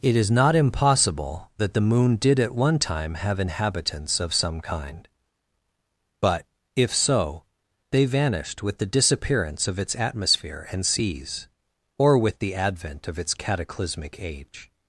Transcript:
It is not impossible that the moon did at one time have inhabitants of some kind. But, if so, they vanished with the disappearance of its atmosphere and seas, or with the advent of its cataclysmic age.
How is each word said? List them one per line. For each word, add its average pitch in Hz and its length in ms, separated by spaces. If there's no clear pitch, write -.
It 127 140
is 110 160
not 131 240
impossible 104 1000
that 104 180
the 110 60
moon 120 340
did 135 240
at 123 160
one 147 240
time 80 340
have 95 260
inhabitants 87 800
of 85 140
some 80 300
kind. 78 440
But, 90 240
if 123 200
so, 82 500
they 139 140
vanished 127 580
with 101 140
the 110 80
disappearance 104 840
of 92 100
its 98 180
atmosphere 95 760
and 92 140
seas, 80 640
or 139 200
with 110 220
the 95 160
advent 90 540
of 85 100
its - 140
cataclysmic 87 880
age. 73 500